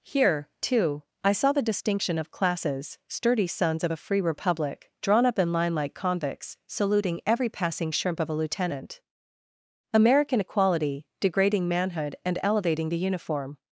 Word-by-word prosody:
Here, 160 - +2
too, 165 - +1 0.2
I 200 - +5
saw 275 +7 +3
the 285 0 +1
distinction 200 -5 0
of 160 0 -5
classes: 165 -7 -2
sturdy 235 -4 +1
sons 165 -2 -1
of 165 -1 +1
a 165 - -2
free 200 +4 -1
Republic, 165 -3 -2
drawn 215 +5 +4
up 245 -3 +2
in 175 -3 +2
line 170 0 +1
like 150 -2 -2
convicts, 180 -7 -4
saluting 200 -4 0
every 235 +2 +2
passing 165 -5 -3
shrimp 170 +2 -1
of 160 - -1
a - - -2
lieutenant. 160 - -3 0.9
American 250 +4 +5
equality, 170 -8 +1
degrading 195 0 +2
manhood 175 -4 -2
and 180 0 -1
elevating 170 -6 +1
the 170 - -1
uniform! 160 -6 -3
180 Hz, 155 wpm, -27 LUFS, 160-205 Hz, 0.9 s, I